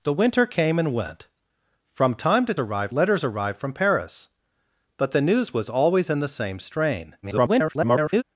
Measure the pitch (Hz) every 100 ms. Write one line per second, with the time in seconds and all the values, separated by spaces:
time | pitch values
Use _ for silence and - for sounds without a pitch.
0 | - 147 240 247 240 - 160 165 160 117
1 | 82 76 - _ _ _ _ _ _ -
2 | 131 117 156 220 240 110 110 101 101 123
3 | 185 196 135 104 101 98 135 131 196 151
4 | 87 - - _ _ _ _ _ _ -
5 | 135 143 143 240 240 117 104 123 160 185
6 | 175 147 143 - 104 95 - 156 156 101
7 | 80 - 98 113 123 240 214 - 160 151
8 | - 214 -